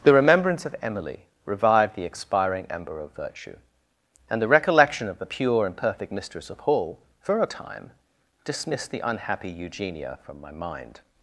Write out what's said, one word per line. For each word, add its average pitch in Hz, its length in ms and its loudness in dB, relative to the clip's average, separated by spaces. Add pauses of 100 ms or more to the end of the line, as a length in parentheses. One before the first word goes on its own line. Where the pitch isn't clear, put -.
The 143 100 10
remembrance 170 520 6
of 143 160 -8
Emily 101 380 -6 (260)
revived 107 500 4
the 92 100 -6
expiring 92 680 -2
ember 82 280 -8
of 76 160 -12
virtue; - 400 -12 (760)
and 113 100 0
the 107 60 2
recollection 151 600 4
of 90 120 -8
the - 80 -8
pure 117 420 2
and 92 80 -6
perfect 104 380 -4
mistress 95 360 -10
of - 120 -14
Hall, 101 400 -2 (180)
for 208 240 -2
a 170 40 0
time, - 440 -14 (540)
dismissed - 460 -6
the - 100 -8
unhappy 101 480 -4
Eugenia 85 760 -8
from 71 160 -16
my 73 120 -16
mind. 76 500 -10 (220)